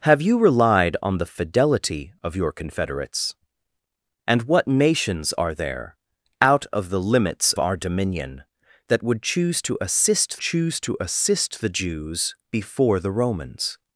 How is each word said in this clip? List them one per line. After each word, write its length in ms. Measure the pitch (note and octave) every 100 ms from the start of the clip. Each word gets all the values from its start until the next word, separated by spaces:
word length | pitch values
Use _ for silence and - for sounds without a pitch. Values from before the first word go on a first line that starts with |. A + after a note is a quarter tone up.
Have 140 | D#3 D3
you 200 | F3 A#3+
relied 580 | G#3+ A#2+ A#2 G2 F2 -
on 160 | F#2+ F#2
the 80 | E2+
fidelity 840 | - E2+ A#2+ D3 B2+ - D#2 C#2+ _
of 120 | F2
your 160 | F2+ E2
confederates? 840 | - D#2 - D#2+ C#2+ C#2 - - - _ _ _ _ _ _ _ _
And 160 | - A#2 A2+
what 200 | E3+ -
nations 640 | C3+ D3 D#3+ - E2+ D2+
are 200 | - E2+
there, 420 | D#2 D2 B1+ A1 _ _ _ _ _
out 240 | C3 C#3+ -
of 160 | G#2+ F2+
the 100 | F#2+
limits 540 | G2 B2 F#2 - - -
our 160 | D#2+
dominion, 680 | F#2 F#2 F2+ F#2+ F2 C2 C2 - _ _ _ _
that 160 | A#2
would 180 | A#2 A2+
choose 400 | - F3+ F3 E3
to 140 | - -
assist 580 | G2 - - G#3 - -
choose 420 | - E3 E3 -
to 140 | - -
assist 600 | F#2 - - G3+ - -
the 80 | G#2+
Jews 680 | F2 F#2 D#2+ D#2 E2+ - - _
before 480 | A2+ G2+ - B2+ F#2+
the 140 | F#2+
Romans? 640 | G2+ B2 F#2+ C2 A#1 - - _